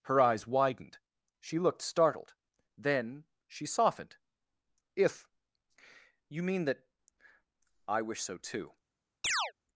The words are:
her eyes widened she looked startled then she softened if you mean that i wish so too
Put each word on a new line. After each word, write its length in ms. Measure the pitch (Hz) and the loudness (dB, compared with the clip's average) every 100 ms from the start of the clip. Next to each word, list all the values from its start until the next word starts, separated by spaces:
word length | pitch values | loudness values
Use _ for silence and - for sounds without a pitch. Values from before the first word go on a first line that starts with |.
her 160 | - 135 | 2 4
eyes 280 | 123 110 113 | 4 2 0
widened 500 | 131 135 127 67 - _ _ _ _ | 2 2 -2 -14 -20 _ _ _ _
she 200 | - 160 | -6 0
looked 220 | 175 - | 0 0
startled 500 | - - 160 - - _ _ _ _ | -4 4 4 2 -14 _ _ _ _
then 500 | - 135 139 117 139 156 _ _ | -6 0 0 -2 -10 -18 _ _
she 200 | - 151 | -12 -6
softened 500 | - 220 - - - _ _ _ _ _ _ _ | 2 2 2 -16 -18 _ _ _ _ _ _ _
if 320 | - 170 - - _ _ _ _ _ - - _ _ _ | 0 0 0 -20 _ _ _ _ _ -20 -20 _ _ _
you 140 | 151 | -6
mean 240 | 180 190 | -4 -2
that 220 | 147 127 _ _ _ _ - _ _ _ _ _ - | -2 -2 _ _ _ _ -20 _ _ _ _ _ -4
i 140 | 110 | -2
wish 220 | 110 107 | -2 -8
so 140 | - 90 | -8 -10
too 360 | - 113 78 _ _ _ _ _ - 740 - _ _ | -8 -8 -10 _ _ _ _ _ -6 -4 -6 _ _